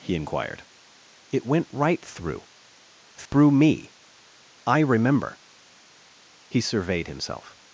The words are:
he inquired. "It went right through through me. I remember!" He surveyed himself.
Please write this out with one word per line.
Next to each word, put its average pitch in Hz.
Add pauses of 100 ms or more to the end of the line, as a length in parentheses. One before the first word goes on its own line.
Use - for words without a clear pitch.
he 92
inquired. 71 (640)
"It 131
went 151
right 147
through - (680)
through 143
me. 143 (720)
I 131
remember!" 127 (1080)
He 127
surveyed 90
himself. - (160)